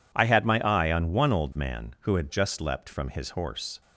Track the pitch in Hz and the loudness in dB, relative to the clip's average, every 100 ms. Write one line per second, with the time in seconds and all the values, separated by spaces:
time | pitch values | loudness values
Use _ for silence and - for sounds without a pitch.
0 | _ - 117 113 113 110 - 101 80 82 | _ 0 4 4 4 2 2 2 2 2
1 | 85 98 147 95 73 73 67 58 58 - | 0 2 2 2 0 -4 -4 -6 -10 -8
2 | - 92 69 - 98 - 78 65 - - | -2 0 0 -2 -2 -2 -4 -4 -6 -6
3 | 69 - 65 - 80 - - - _ | -6 -6 -8 -6 -6 -8 -12 -14 _